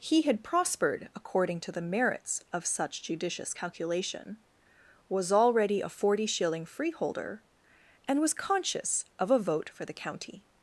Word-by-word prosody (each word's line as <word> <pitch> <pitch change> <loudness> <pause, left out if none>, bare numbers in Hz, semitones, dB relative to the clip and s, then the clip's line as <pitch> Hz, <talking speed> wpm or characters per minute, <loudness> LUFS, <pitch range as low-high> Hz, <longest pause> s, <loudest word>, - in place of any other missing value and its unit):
He 320 0 +5
had 255 -7 +1
prospered 360 +1 +1
according 180 -2 -1
to - - -8
the 175 - -5
merits 195 +9 0
of 175 0 -4
such 160 -2 -1
judicious 170 +2 -4
calculation, 175 +4 -4 0.7
was 190 0 0
already 210 -2 +6
a - - -4
forty 205 +1 +2
shilling 170 -7 0
freeholder, 320 - -4 0.6
and 275 +3 +3
was 315 -1 +4
conscious 390 -7 +1 0.2
of - - 0
a 265 - +8
vote 170 -10 -1
for - - -12
the - - -9
county. - - -10
205 Hz, 145 wpm, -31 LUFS, 175-270 Hz, 0.7 s, a